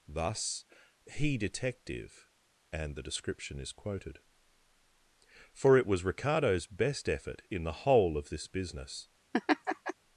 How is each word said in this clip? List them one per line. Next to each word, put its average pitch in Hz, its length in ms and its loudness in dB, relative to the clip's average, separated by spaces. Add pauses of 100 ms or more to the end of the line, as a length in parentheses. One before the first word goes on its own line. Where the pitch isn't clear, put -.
Thus 80 580 -4 (440)
he 143 280 0
detective, 90 920 -6 (420)
and 78 240 -6
the 65 80 -10
description - 580 -8
is 65 120 -8
quoted. - 480 -10 (1300)
For 135 240 8
it - 80 4
was 92 180 2
Ricardo's 104 640 2
best 120 420 -2
effort 69 420 -4
in 87 140 -4
the 80 220 -4
whole 98 320 6
of 73 120 -6
this - 180 -8
business. - 640 -8 (1080)